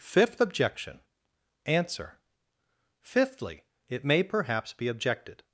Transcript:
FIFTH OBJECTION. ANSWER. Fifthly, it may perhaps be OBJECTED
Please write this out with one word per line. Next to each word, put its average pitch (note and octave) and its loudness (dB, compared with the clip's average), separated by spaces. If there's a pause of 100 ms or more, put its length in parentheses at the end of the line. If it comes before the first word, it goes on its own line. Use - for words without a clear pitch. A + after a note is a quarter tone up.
FIFTH A#3 2
OBJECTION. - -2 (680)
ANSWER. E3 -2 (840)
Fifthly, B3 -2 (260)
it B2 -6
may D3+ 4
perhaps C3 -2
be A#2+ -4
OBJECTED - -4 (120)